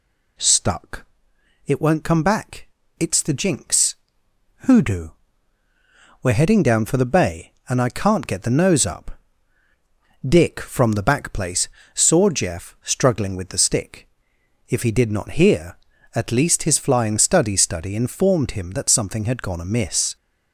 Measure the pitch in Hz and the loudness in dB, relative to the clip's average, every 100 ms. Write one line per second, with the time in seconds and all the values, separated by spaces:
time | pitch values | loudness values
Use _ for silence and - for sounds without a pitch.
0 | _ _ _ _ - - - 87 - - | _ _ _ _ 0 0 0 -6 -12 -18
1 | - _ _ _ _ _ - 139 151 160 | -18 _ _ _ _ _ -4 0 2 0
2 | - 165 160 208 - - - _ _ _ | 2 2 2 -2 -4 -20 -20 _ _ _
3 | 165 - - 135 196 135 - - - - | -4 -2 -2 -4 -2 -4 -2 0 0 -4
4 | _ _ _ _ _ _ - 247 110 90 | _ _ _ _ _ _ 4 6 4 -4
5 | 80 _ _ _ _ _ _ _ _ _ | -8 _ _ _ _ _ _ _ _ _
6 | - _ 131 107 165 220 131 113 110 127 | -20 _ 0 2 4 4 4 2 0 -2
7 | 127 185 123 82 - _ - 127 123 - | 2 2 0 -4 -16 _ -4 -2 -2 0
8 | 196 214 - 92 - 131 190 160 95 - | 0 0 -2 -6 0 2 4 2 0 -6
9 | - - _ _ _ _ _ _ _ _ | -12 -16 _ _ _ _ _ _ _ _
10 | _ _ 135 170 147 - - - 117 104 | _ _ 2 4 4 -2 -10 0 2 2
11 | 98 139 - - 90 87 - - - - | 0 -2 -4 -8 -4 -4 -6 -10 -14 -2
12 | - 160 202 139 92 87 - _ - - | 2 4 4 0 -6 -8 -14 _ -8 2
13 | 131 110 98 92 92 95 - - - - | 2 2 -4 -6 -6 -2 0 0 -4 -20
14 | _ _ _ _ _ _ _ 123 117 110 | _ _ _ _ _ _ _ -2 0 0
15 | 117 104 - - 196 117 78 - _ _ | 0 -2 -4 2 4 4 -4 -20 _ _
16 | _ 123 - 117 170 - - 135 - 123 | _ -6 -2 0 0 0 0 -2 0 0
17 | 110 107 - 185 110 98 - 82 95 104 | 0 0 2 2 2 -2 -2 -4 -6 -4
18 | 123 - 190 180 120 - 87 117 - - | -6 0 0 2 -2 -6 -8 -6 -2 -2
19 | 101 110 104 127 - 87 85 120 87 - | -2 -4 -4 -4 -6 -8 -4 -4 -2 -4
20 | - - _ _ _ | -6 -8 _ _ _